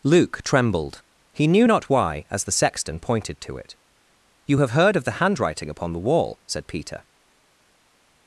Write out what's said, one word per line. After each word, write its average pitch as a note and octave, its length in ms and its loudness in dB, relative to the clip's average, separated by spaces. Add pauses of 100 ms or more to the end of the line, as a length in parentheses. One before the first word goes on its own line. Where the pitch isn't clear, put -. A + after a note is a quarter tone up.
Luke D3 400 4
trembled, F#2+ 600 0 (280)
he D3 140 -2
knew G3 220 6
not A3 240 2
why, F2 420 0
as G2+ 140 -4
the - 80 -4
sexton - 480 -2
pointed G#2+ 400 -4
to C2 160 -12
it. - 180 -16 (720)
"You C#3 120 2
have C3+ 200 2
heard G3 180 4
of C#3+ 100 -2
the A2 120 -4
handwriting G2+ 540 -2
upon E2+ 200 -6
the E2+ 140 -6
wall," A2+ 400 0
said - 220 -8
Peter. - 360 -10 (1200)